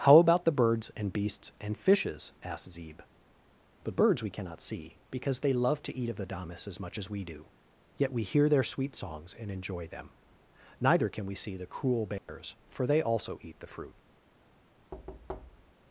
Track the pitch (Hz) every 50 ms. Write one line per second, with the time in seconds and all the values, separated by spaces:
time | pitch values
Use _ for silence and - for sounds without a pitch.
0 | - 143 143 165 175 170 170 180 - 165 147 139 120 113 117 113 110 - - -
1 | 104 98 92 104 101 101 - - - - - _ - 104 104 - - 190 202 196
2 | - 92 76 76 - - - _ - 90 85 82 - - 80 85 82 78 76 -
3 | - _ _ _ _ _ _ _ _ _ _ _ _ _ _ _ - 117 95 120
4 | 196 233 175 127 117 101 - - 98 87 82 - - - 110 87 78 - - -
5 | _ _ - 127 - 139 131 - - 143 127 123 123 123 151 147 - - - 127
6 | 123 113 107 - 98 87 95 90 92 82 87 - - 101 90 - 92 90 - 107
7 | 95 90 104 101 92 82 80 73 78 - _ _ _ _ _ _ _ _ _ -
8 | 143 131 123 120 107 - - 147 147 151 147 139 123 - - - 131 143 - -
9 | - 85 78 76 80 87 - - 113 101 98 92 90 - 95 87 85 80 80 71
10 | 67 73 - _ _ _ - _ _ _ _ - - - - - 120 131 160 170
11 | 127 98 - - 101 95 98 - - 107 95 90 90 - - - - 131 123 117
12 | 110 95 104 98 _ - 78 78 - - - _ _ - - - 127 123 147 160
13 | - 117 117 110 - - 87 - - 82 80 _ - - - - 76 69 - -
14 | _ _ _ _ _ _ _ _ _ _ _ _ _ _ _ _ _ _ - -
15 | - - - - - - - - - - - - _ _ _ _ _ _